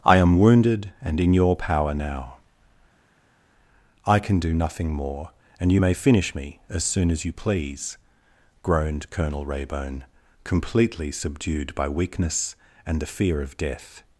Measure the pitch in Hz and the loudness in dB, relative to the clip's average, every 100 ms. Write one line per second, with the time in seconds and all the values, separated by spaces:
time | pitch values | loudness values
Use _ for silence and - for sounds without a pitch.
0 | - 92 87 87 107 120 117 110 101 _ | 6 6 8 6 8 8 4 0 -6 _
1 | 82 78 90 92 90 90 - 78 76 73 | -6 0 4 4 4 2 0 0 0 -2
2 | 73 69 64 - _ _ _ _ _ _ | -6 -8 -12 -18 _ _ _ _ _ _
3 | _ _ _ _ _ _ _ _ _ _ | _ _ _ _ _ _ _ _ _ _
4 | - 104 107 95 82 82 80 - 80 73 | 2 2 4 0 2 0 -2 -4 -6 -4
5 | 69 71 78 _ _ _ 92 98 92 87 | -6 -8 -12 _ _ _ 2 4 4 2
6 | 143 113 - 78 69 - _ 87 - 101 | 4 2 2 -8 -12 -16 _ -6 -2 0
7 | 85 80 87 - - 98 71 69 - - | 0 0 -4 -6 -4 -2 -4 -10 -14 -14
8 | _ _ _ _ _ _ - 82 78 73 | _ _ _ _ _ _ 0 0 0 -6
9 | - - 78 73 71 69 69 71 67 67 | -8 -4 -4 -4 -6 -8 -6 -8 -8 -10
10 | - _ _ _ - 90 - 113 113 - | -14 _ _ _ -2 -2 0 0 0 0
11 | 73 - 80 73 - 76 71 - 71 73 | -10 -6 -8 -8 -6 -4 -6 -6 -4 -2
12 | 90 - 85 - - - _ _ - 80 | -4 -2 -4 -4 -8 -14 _ _ -6 -6
13 | 76 - 98 76 67 - 76 65 - - | -6 -2 -2 -2 -6 -8 -8 -8 -14 -20
14 | _ | _